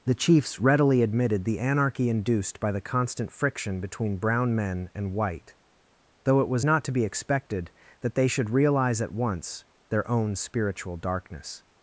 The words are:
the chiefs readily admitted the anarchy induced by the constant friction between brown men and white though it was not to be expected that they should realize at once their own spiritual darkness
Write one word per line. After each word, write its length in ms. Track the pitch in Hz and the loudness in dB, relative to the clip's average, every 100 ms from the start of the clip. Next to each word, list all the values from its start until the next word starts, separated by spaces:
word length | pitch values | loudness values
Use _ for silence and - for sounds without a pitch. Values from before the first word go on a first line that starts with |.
the 100 | - | 0
chiefs 440 | 123 - 165 - - | 0 4 4 4 0
readily 440 | 123 143 143 131 | 4 6 6 6
admitted 420 | 113 113 120 104 | 4 2 2 0
the 140 | 98 98 | 0 -2
anarchy 500 | 127 143 139 - 120 | 0 0 0 0 0
induced 500 | 113 104 113 98 - | 0 0 0 -2 -4
by 120 | 107 | -4
the 100 | 101 | -4
constant 500 | - 127 123 - 113 | -4 -4 -2 -4 -8
friction 480 | - 143 - 107 95 | -4 -4 -4 -6 -6
between 380 | 92 - 110 95 | -6 -4 -4 -2
brown 380 | 110 117 123 | 0 0 0
men 340 | 113 101 92 90 | 0 -2 -4 -6
and 180 | 101 101 | -6 -4
white 420 | 98 104 82 - _ _ _ _ _ _ _ | -2 -4 -4 -14 _ _ _ _ _ _ _
though 180 | - 135 | 2 2
it 80 | 120 | 4
was 160 | 123 | 2
not 220 | 143 156 | 2 0
to 80 | - | 0
be 120 | 127 | -2
expected 680 | 107 - - 139 _ 95 87 _ - _ | -2 -4 -4 -4 _ -6 -6 _ -20 _
that 140 | 123 | -4
they 140 | 131 131 | 0 0
should 220 | - 110 | 0 0
realize 500 | 127 147 143 127 110 | 2 4 4 2 0
at 120 | 101 | -4
once 520 | 101 120 87 - - _ _ _ | -2 -2 -2 -6 -14 _ _ _
their 200 | 107 - | -2 0
own 280 | 120 107 95 | 0 0 -4
spiritual 600 | - 120 104 92 95 87 | -4 -2 -2 -4 -8 -6
darkness 680 | 92 92 - 80 - - _ _ | -4 -4 -6 -14 -12 -16 _ _